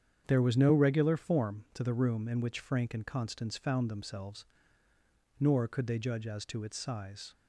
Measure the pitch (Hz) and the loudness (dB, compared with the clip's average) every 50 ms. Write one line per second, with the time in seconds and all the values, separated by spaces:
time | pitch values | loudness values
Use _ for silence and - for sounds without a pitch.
0 | _ _ _ _ _ - 135 131 123 127 110 127 139 143 151 147 143 139 135 156 | _ _ _ _ _ 2 4 4 4 4 6 6 6 8 8 6 6 4 4 4
1 | 147 156 165 147 - - 175 151 117 104 101 104 - _ _ - 123 123 117 117 | 2 2 2 0 0 0 0 2 2 0 -4 -10 -14 _ _ -4 -2 -2 0 2
2 | 127 123 113 110 110 117 120 120 120 120 - - - - 143 123 120 117 - 113 | 2 2 0 -2 -4 -2 -2 -2 -2 -2 -6 -8 -6 -2 -2 -2 -2 -2 -4 -8
3 | 107 - - 131 117 110 - - 117 110 - - - 147 131 127 123 110 110 104 | -8 -6 -4 -4 -4 -4 -6 -6 -6 -6 -6 -6 -4 -2 0 0 0 -2 -4 -6
4 | 101 - - 98 95 101 104 - - _ _ _ _ _ _ _ _ _ _ _ | -8 -10 -10 -10 -10 -10 -12 -14 -20 _ _ _ _ _ _ _ _ _ _ _
5 | _ _ _ _ _ _ _ _ 139 147 143 127 117 113 - - 123 110 117 117 | _ _ _ _ _ _ _ _ 2 4 4 2 0 -2 -4 -4 -2 -2 -2 -2
6 | 110 127 117 113 110 113 104 104 - - - 113 107 107 - - - - 123 104 | -2 -2 -4 -4 -6 -6 -8 -8 -8 -8 -8 -8 -8 -8 -10 -10 -8 -8 -8 -8
7 | 98 95 101 98 - - - _ _ | -8 -12 -14 -16 -16 -18 -18 _ _